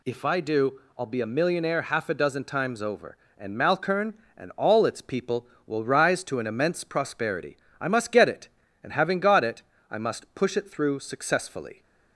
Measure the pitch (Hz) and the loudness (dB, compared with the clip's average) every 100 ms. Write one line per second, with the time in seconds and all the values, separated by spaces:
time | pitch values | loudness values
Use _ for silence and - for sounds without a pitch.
0 | - 113 139 180 151 147 135 - _ - | -8 -4 -2 -2 0 2 2 -2 _ -10
1 | 120 123 110 131 175 175 165 165 - 156 | -6 -4 -2 0 0 0 0 -2 0 -2
2 | - 143 143 135 127 143 131 113 107 95 | -2 0 0 0 -4 -2 -2 -4 -6 -6
3 | 82 - _ _ 98 107 156 190 - 196 | -12 -20 _ _ -10 0 2 2 0 -2
4 | 220 208 _ - 92 - 147 220 160 - | -2 -10 _ -18 -16 -2 4 6 4 0
5 | - 127 - 120 - _ - 110 113 139 | -6 -6 -2 -6 -6 _ -6 -6 2 4
6 | 165 180 - 131 110 113 156 165 - 151 | 4 2 -2 -4 -4 0 -2 -2 -6 -4
7 | 135 - 113 92 76 - _ _ 175 233 | -4 -4 -4 -4 -8 -18 _ _ 0 0
8 | - 240 190 - - _ _ _ - 123 | 4 6 6 4 -14 _ _ _ -6 0
9 | 160 185 196 196 117 113 _ _ _ 107 | 0 4 6 6 4 -4 _ _ _ -6
10 | 113 107 - - 196 - - - 147 139 | -4 -6 -14 -2 -2 -2 -6 -2 0 -2
11 | - - - 135 - - 69 - _ _ | -8 -12 -2 -2 -2 -12 -12 -18 _ _
12 | _ | _